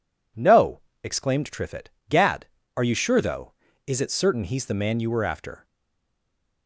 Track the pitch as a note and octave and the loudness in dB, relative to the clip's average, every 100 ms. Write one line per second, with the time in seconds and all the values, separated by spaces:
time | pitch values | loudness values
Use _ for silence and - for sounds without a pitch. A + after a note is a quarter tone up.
0 | _ _ _ A2 C#3+ A3+ E2+ - _ _ | _ _ _ -2 6 6 6 -4 _ _
1 | - - C#3 C3+ D3 - F2+ - - _ | -8 -4 -2 -2 -4 -8 -8 -8 -16 _
2 | _ D#3 F#3+ D2+ - _ _ - B2 A2+ | _ 2 4 0 -12 _ _ -2 0 0
3 | - B3 F#2+ C2 C2 _ _ _ - B2+ | 2 0 0 -6 -12 _ _ _ -8 -4
4 | C3+ - F#3+ B2 F#2 C3 - G2+ G#2 A#2 | -4 0 0 0 -4 -6 -4 -2 0 -2
5 | A2+ A#2 G2 D2+ C2+ - _ _ _ _ | -2 -2 -2 -6 -10 -16 _ _ _ _
6 | _ _ _ _ _ _ | _ _ _ _ _ _